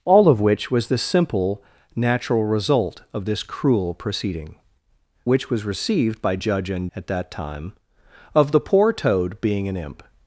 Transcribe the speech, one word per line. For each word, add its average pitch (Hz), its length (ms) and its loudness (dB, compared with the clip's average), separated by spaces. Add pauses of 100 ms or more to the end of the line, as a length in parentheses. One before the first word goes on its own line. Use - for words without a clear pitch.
All 196 240 6
of 120 140 4
which 104 300 2
was 120 160 0
the 127 100 0
simple 101 640 -2 (320)
natural 120 500 0
result 107 580 0 (100)
of 101 120 -6
this 104 180 -4
cruel 101 500 0
proceeding, 82 600 -8 (680)
which 131 260 0
was 107 140 -2
received 110 560 -2
by 95 160 0
judge 95 340 -2
and 92 260 -4
at - 120 -12
that 90 220 -6
time, 76 440 -10 (600)
of 147 180 4
the 151 80 4
poor 208 340 2
toad 95 460 0
being 101 280 -2
an 95 100 -4
imp! 73 240 -10 (240)